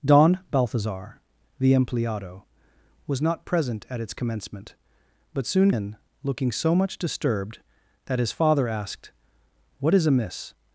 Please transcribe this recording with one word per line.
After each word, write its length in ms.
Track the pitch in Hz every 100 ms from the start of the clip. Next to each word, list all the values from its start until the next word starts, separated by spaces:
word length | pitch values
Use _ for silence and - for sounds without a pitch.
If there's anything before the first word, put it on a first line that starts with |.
Don 360 | 135 143 160 180 _
Balthazar, 680 | 135 123 113 107 95 98 - _ _ _ _
the 140 | 131
empleado, 680 | 131 123 123 117 107 95 95 _ _ _ _ _ _
was 160 | - 131
not 240 | 156 165
present 400 | - 175 135 110 -
at 120 | 120
its 120 | 113
commencement, 600 | - 120 113 - 101 104 - _ _ _ _ _
but 120 | 139
soon 280 | 123 190 196
in, 260 | 113 101 107 _ _
looking 280 | 139 131 127
so 240 | - 160
much 220 | 180 190 -
disturbed 640 | - - 139 104 98 - _ _ _ _ -
that 120 | 123
his 140 | 117
father 340 | - 156 147 120
asked, 440 | 110 104 - - _ _ _ _ _ _ _
"What 140 | 143
is 120 | 190
amiss?" 480 | 156 131 101 - - _ _